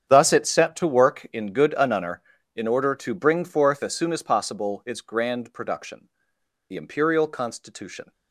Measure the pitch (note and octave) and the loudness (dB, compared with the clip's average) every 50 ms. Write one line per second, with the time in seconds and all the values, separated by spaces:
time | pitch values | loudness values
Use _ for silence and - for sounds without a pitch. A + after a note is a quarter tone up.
0 | _ _ C3 C#3 D#3+ - E3+ D3 - - - - D#3+ D#3+ _ - F3+ D#3+ C3 B2 | _ _ 6 8 8 6 2 2 2 2 2 2 2 2 _ -4 -4 2 6 6
1 | B2+ C#3+ C#3+ - - - - A#2 G#2+ G2+ F#2 B2 D3 D3+ - - C3+ B2+ A2 F#2+ | 6 6 4 -4 -18 -12 -10 -8 -8 -6 0 2 2 2 4 0 2 2 2 -2
2 | F2 E2+ F2 - _ _ _ _ _ _ _ A2 A2 A2+ A#2+ C3 C3+ C#3 C#3 C3+ | -2 -6 -8 -10 _ _ _ _ _ _ _ -6 -2 0 0 0 0 -2 -4 -4
3 | - C3 A2+ F2+ - D3+ D#3+ F3 F3 F3+ - D#3 C#3+ C#3 C#3+ - A2+ G2 - - | -6 -8 -6 0 2 2 2 2 -2 -4 0 2 2 2 2 0 -6 -8 -4 -4
4 | E3+ E3+ E3 - - - B2+ G#2 - - A#2 G2 G#2 G2+ G2+ G2 _ B2 A#2 - | -4 -4 -4 -6 -2 0 0 0 0 -4 -8 -6 -6 -6 -6 -8 _ -12 -12 -12
5 | _ - G#2+ A2+ A#2 A#2+ B2 B2 A#2 - _ - A2+ G2 F2+ - - - - - | _ -6 -4 -2 -2 -2 -4 -6 -8 -12 _ -10 -6 -6 -6 -6 -8 -18 -18 -20
6 | _ _ _ _ _ _ _ _ _ _ _ _ _ _ F#2 D#2+ D#2 - - C#3+ | _ _ _ _ _ _ _ _ _ _ _ _ _ _ -12 -12 -12 -10 -4 -2
7 | D3+ D#3+ D#3+ D#3+ D#3 D#3 - - B2 A#2 - - _ A2+ _ - G#2 - - - | -2 0 0 0 -2 -2 -4 -8 -8 -8 -8 -14 _ -20 _ -14 -14 -14 -14 -16
8 | - _ _ _ _ _ | -18 _ _ _ _ _